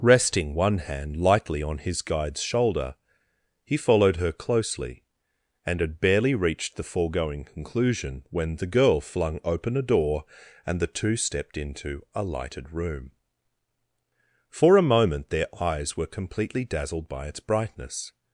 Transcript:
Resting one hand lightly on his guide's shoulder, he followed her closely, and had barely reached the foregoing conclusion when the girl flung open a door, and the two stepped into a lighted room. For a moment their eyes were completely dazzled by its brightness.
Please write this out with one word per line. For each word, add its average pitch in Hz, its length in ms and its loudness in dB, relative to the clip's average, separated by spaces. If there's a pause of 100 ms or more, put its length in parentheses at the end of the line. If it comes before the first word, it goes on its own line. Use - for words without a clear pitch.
Resting 104 540 4
one 95 240 2
hand 73 360 -6
lightly 87 460 2
on 76 160 -4
his 85 240 -4
guide's 76 400 -4
shoulder, 80 540 0 (680)
he 147 140 -2
followed 104 380 6
her 85 160 0
closely, 67 720 -4 (640)
and 87 160 -2
had 80 180 -2
barely 107 340 4
reached 87 440 -2
the 87 60 -8
foregoing 80 600 -2
conclusion 78 840 -4
when 82 260 -2
the 92 100 -6
girl 101 360 4
flung 80 420 -4
open 85 320 -2
a 139 60 -2
door, 78 420 0 (420)
and 87 140 -4
the 85 80 0
two 110 300 -4
stepped - 400 -6
into 71 440 -8 (140)
a 104 80 -4
lighted 67 480 -10
room. 78 400 -8 (1400)
For 180 280 6
a 165 140 4
moment 90 380 2
their 80 180 0 (120)
eyes 78 380 -2
were 80 100 -4
completely 95 560 -6
dazzled 80 460 -6
by 69 180 -8
its - 140 -12
brightness. - 720 -6 (200)